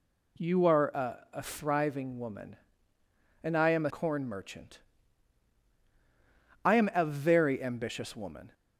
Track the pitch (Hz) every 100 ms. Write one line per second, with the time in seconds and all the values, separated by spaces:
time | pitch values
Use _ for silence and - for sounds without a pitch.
0 | _ _ _ - 165 180 175 151 143 143
1 | 123 - - - - - 147 147 151 135
2 | 131 123 120 98 98 101 _ _ _ _
3 | _ _ _ _ 160 160 160 165 151 -
4 | 165 147 131 98 - - - - _ _
5 | _ _ _ _ _ _ _ _ _ _
6 | _ _ _ _ _ _ 175 233 214 180
7 | 156 143 147 170 151 135 127 120 117 -
8 | - 117 95 71 - _ _